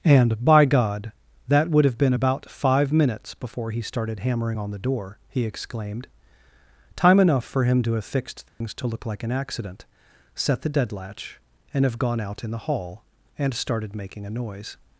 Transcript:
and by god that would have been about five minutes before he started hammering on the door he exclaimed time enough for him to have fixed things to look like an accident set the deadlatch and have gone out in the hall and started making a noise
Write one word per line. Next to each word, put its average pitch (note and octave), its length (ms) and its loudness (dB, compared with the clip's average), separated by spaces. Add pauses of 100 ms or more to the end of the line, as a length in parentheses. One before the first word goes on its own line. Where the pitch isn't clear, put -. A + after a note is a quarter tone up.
and A#2+ 380 6
by D3+ 220 8
god A2 460 0 (360)
that D3 220 2
would D3+ 160 6
have B2 120 0
been C3 160 4
about C3 380 0
five C#3 440 0
minutes C#3+ 400 0
before A2+ 380 -8
he A2+ 100 -4
started A2 380 -4
hammering A#2 380 -2
on G#2 140 -4
the G2+ 80 -8
door G2+ 400 -4 (100)
he B2 160 -2
exclaimed A2 640 -8 (880)
time F#3 240 6
enough D#3+ 260 4
for C3 200 -2
him B2+ 180 4
to A2+ 120 0
have A2 100 -2
fixed - 380 -6
things - 320 -10
to - 120 -6
look A2+ 200 -6
like G#2+ 180 -6
an A2+ 80 -4
accident A2 540 -8 (480)
set - 260 -2
the D3+ 100 -4
deadlatch G#2 680 -4 (340)
and C#3 140 2
have A#2 120 -2
gone A#2+ 220 0
out G#2 240 -6
in G#2+ 60 -6
the A2+ 180 -6
hall G2 360 -6 (340)
and C#3 160 -2
started A2 420 -4
making G2+ 300 -8
a G#2 100 -6
noise G#2+ 400 -8 (240)